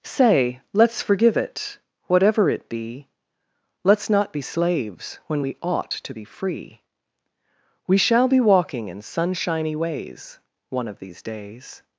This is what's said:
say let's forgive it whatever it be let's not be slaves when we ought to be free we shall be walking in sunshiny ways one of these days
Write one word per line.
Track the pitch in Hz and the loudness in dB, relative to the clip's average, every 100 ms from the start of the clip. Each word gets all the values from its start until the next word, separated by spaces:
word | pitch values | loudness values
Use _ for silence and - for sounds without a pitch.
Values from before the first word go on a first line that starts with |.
say | - - 247 160 123 127 _ | -12 2 4 6 2 -4 _
let's | 202 226 - | 4 4 2
forgive | - 190 226 156 | -2 4 4 2
it | 107 - - - _ _ _ | -4 -8 -12 -14 _ _ _
whatever | 180 196 214 170 | 4 4 4 2
it | 120 _ | 0 _
be | 113 113 123 - _ _ _ _ _ _ _ | -6 -6 -10 -16 _ _ _ _ _ _ _
let's | 185 208 - | 2 2 2
not | 202 202 | 0 0
be | 147 | -6
slaves | 135 - 170 170 110 87 - - | -6 -2 0 0 -4 -8 -16 -16
when | _ 151 | _ -4
we | 139 - | -4 -6
ought | 175 143 - | -2 -2 -4
to | - - | -12 -10
be | 110 | -12
free | 104 - 190 131 - 113 _ _ _ _ _ _ _ _ _ _ - | -14 -6 -6 -6 -10 -18 _ _ _ _ _ _ _ _ _ _ 0
we | 196 | 0
shall | - 233 254 | 4 2 4
be | 262 | 4
walking | 226 190 170 127 104 | 6 4 2 -6 -8
in | 92 | -10
sunshiny | - - 180 180 - 160 156 | -8 -4 -2 -2 -4 -4 -4
ways | 151 165 143 76 62 - - _ _ _ | -4 -4 -4 -8 -14 -18 -20 _ _ _
one | 127 117 | -6 -6
of | 98 | -8
these | 95 85 | -14 -12
days | - 110 101 117 - - _ | -10 -10 -12 -16 -18 -20 _